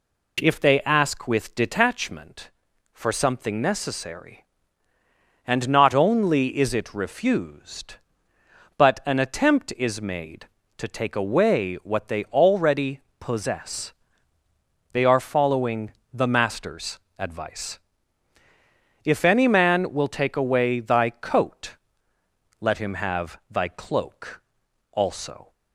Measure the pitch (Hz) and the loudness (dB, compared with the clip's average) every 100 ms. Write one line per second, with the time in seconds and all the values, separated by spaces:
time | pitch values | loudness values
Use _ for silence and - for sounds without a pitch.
0 | _ _ _ - 160 - 147 135 - 151 | _ _ _ 0 0 2 2 4 2 0
1 | 143 - - 113 - - 117 - 240 - | 0 -4 -2 -2 -2 -4 -2 2 0 0
2 | - 82 80 - - _ _ _ _ _ | -10 -10 -16 -20 -20 _ _ _ _ _
3 | 117 - 135 127 113 107 147 208 - - | -4 0 0 0 -6 -4 -4 -4 -8 -10
4 | 85 87 82 - _ _ _ _ _ _ | -12 -14 -18 -20 _ _ _ _ _ _
5 | _ _ _ _ - 127 123 143 139 131 | _ _ _ _ -2 0 4 6 6 6
6 | 180 233 196 147 131 139 131 117 - 104 | 4 4 2 2 2 0 0 0 -4 -6
7 | 92 - 247 208 80 73 - - - - | -6 -4 -2 0 -4 -16 -18 -18 -18 -20
8 | _ _ _ _ _ _ _ - 139 - | _ _ _ _ _ _ _ 4 4 4
9 | - 135 131 - 294 285 - - 123 107 | -2 -2 -2 0 2 2 -2 -4 -4 -4
10 | 101 90 78 90 - _ _ - 110 - | -8 -8 -10 -16 -20 _ _ -12 -12 -6
11 | 113 107 98 135 220 160 95 87 - 107 | -6 -4 -2 2 2 0 -2 -8 -4 -6
12 | - 107 - 131 180 202 160 143 135 139 | -4 -6 -2 2 4 4 0 0 -4 -8
13 | _ _ - 117 101 104 - - - _ | _ _ -6 -4 -4 -8 -10 -12 -14 _
14 | _ _ _ _ _ _ _ _ _ 123 | _ _ _ _ _ _ _ _ _ 2
15 | 127 127 - 151 143 135 123 113 107 _ | 4 4 2 0 2 2 -2 -4 -8 _
16 | _ 120 127 123 117 - 87 80 - - | _ -2 2 4 2 -2 -12 -12 -12 -14
17 | _ - 95 82 78 - - - _ _ | _ -10 -8 -8 -12 -10 -12 -14 _ _
18 | _ _ _ _ _ _ _ _ _ _ | _ _ _ _ _ _ _ _ _ _
19 | - 147 175 220 254 196 175 175 185 143 | -2 2 4 4 4 4 4 2 0 -2
20 | 139 - 139 147 131 127 123 123 113 120 | -4 -2 -4 -2 0 2 2 -2 2 2
21 | 117 _ - 247 - _ - - _ _ | 2 _ 0 0 0 _ -20 -20 _ _
22 | _ _ _ _ _ _ 110 104 104 90 | _ _ _ _ _ _ -2 -2 -4 -4
23 | 101 87 85 - _ 101 90 - - 135 | -4 -4 -6 -12 _ -4 -4 -6 -4 -4
24 | 85 _ - - _ _ _ _ _ - | -4 _ -18 -18 _ _ _ _ _ -2
25 | 95 - - - - _ _ | -2 -4 -14 -16 -20 _ _